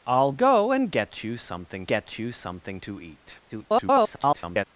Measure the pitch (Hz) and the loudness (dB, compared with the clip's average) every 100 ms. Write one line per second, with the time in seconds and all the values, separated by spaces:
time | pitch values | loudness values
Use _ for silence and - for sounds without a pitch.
0 | - 127 139 127 131 269 202 262 240 127 | 2 4 4 4 4 6 4 2 2 0
1 | 104 - 110 117 - 87 87 95 92 110 | -2 -4 -6 -8 -8 -10 -8 -10 -2 -2
2 | - - 113 113 90 90 98 95 - 98 | -2 -8 -8 -8 -10 -10 -10 -10 -10 -12
3 | 82 73 - - _ 110 - - 208 269 | -12 -18 -20 -20 _ -14 0 0 4 4
4 | 214 - 139 147 85 90 98 | 2 2 0 0 -2 -2 -2